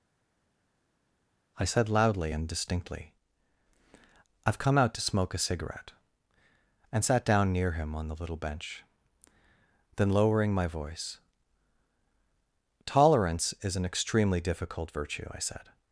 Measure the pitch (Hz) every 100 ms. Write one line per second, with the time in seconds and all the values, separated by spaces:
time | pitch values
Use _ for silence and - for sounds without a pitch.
0 | _ _ _ _ _ _ _ _ _ _
1 | _ _ _ _ _ - 98 - 110 107
2 | 113 98 78 78 80 82 - 87 - 78
3 | 78 _ _ _ _ _ _ _ _ -
4 | _ _ _ _ - - 139 139 120 -
5 | - 104 92 95 - 85 80 - - _
6 | _ _ _ _ _ _ _ _ _ 110
7 | - 123 - 104 98 90 90 82 78 78
8 | 78 78 85 78 78 76 - - _ _
9 | _ _ _ _ _ _ _ _ _ -
10 | 101 98 107 110 107 98 87 80 73 80
11 | - - _ _ _ _ _ _ _ _
12 | _ _ _ _ _ _ _ _ - 139
13 | 151 139 90 82 - - 101 92 90 -
14 | - 113 101 90 85 82 - - 82 76
15 | 73 - - - - - - _ _